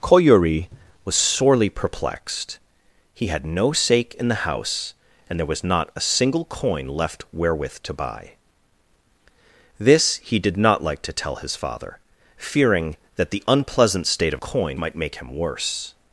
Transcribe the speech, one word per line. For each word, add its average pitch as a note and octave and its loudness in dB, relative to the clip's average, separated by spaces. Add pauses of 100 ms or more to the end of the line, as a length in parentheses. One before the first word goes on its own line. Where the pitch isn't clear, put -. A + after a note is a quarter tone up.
Koyuri F#2 6 (360)
was F#2 -4
sorely B2+ 2
perplexed. - -8 (540)
He - -4
had D#2+ -4
no F#2 0
sake A#2+ 0
in A#2+ 0
the A#2 2
house, - -6 (360)
and E2+ -4
there E2 0
was D2+ -4
not F2+ 0
a - -10
single C3+ 0
coin D#2 -4
left D2+ -4
wherewith D#2+ -2
to - -8
buy. A#1 -8 (1500)
This C#3 6
he A2 0
did F#2+ 0
not G#2+ 4
like D2+ -4
to - -10
tell - -6
his - -8
father, - -8 (380)
fearing F#2+ 0 (180)
that - -2
the G2+ -6
unpleasant A#2 2
state D#2+ 0
of - -8
coin E2+ -4
might E2 -6
make D#2 -6
him B1+ -14
worse. - -6 (180)